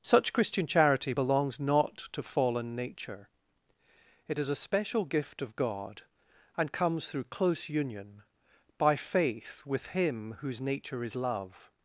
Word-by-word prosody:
Such - - +5
Christian 205 -7 +2
charity 140 -5 +5
belongs 135 +1 +1
not 145 +1 +3 0.2
to - - -5
fallen 120 -3 0
nature; 125 0 -8 1.0
it 150 -1 -3
is 145 -1 -1
a 145 - +1
special 205 - 0
gift 150 -2 -2
of 110 -5 -7
God, 100 -6 -3 0.5
and 160 -4 0
comes 165 -3 0
through 135 -3 -5
close 180 +1 0
union, 105 -9 -4 0.6
by 150 0 +6
faith, 140 - -1
with 135 -2 -3
Him 120 -12 -1
whose 130 -4 -5
nature 135 -1 -4
is 120 +1 -6
love. 120 -7 -4
135 Hz, 140 wpm, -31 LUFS, 120-155 Hz, 1.0 s, by